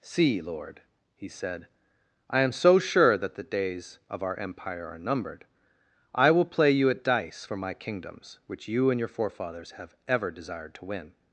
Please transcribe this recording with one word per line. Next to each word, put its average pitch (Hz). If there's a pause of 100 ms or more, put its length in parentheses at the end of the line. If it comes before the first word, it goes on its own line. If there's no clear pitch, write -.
"See, 131
Lord," 78 (340)
he 101
said, 90 (640)
"I 131
am 131
so 180
sure 147
that 92
the 101
days 92 (100)
of 98
our 92
empire 90
are 82
numbered, 110 (680)
I 135
will 170
play 160
you 135
at 127
dice 107
for 104
my 95
kingdoms 87
which -
you 127
and 120
your 113
forefathers 87
have 90 (120)
ever 107
desired 80
to -
win." 87 (200)